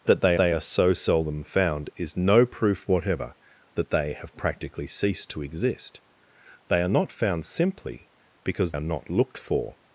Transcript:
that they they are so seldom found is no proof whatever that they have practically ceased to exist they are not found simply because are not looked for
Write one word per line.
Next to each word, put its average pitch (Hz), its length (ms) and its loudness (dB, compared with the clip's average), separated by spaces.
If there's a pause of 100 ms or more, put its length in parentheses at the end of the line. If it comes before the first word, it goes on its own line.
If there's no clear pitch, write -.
that 101 160 4
they 87 160 4
they 90 160 4
are 80 100 0
so 90 320 2
seldom 78 500 0
found 78 520 -2
is 85 200 -8
no 101 300 6
proof 104 420 -2
whatever 85 480 -2 (380)
that 85 160 -4
they 76 240 -2
have - 220 -14
practically 76 520 -6
ceased - 440 -4
to 78 100 -8
exist 80 580 -6 (720)
they 87 120 4
are 90 120 0
not 156 180 0
found 87 320 -2
simply - 640 -4 (340)
because 90 300 -2
are 76 100 -4
not 80 300 -4
looked 101 260 0
for 57 400 -4 (180)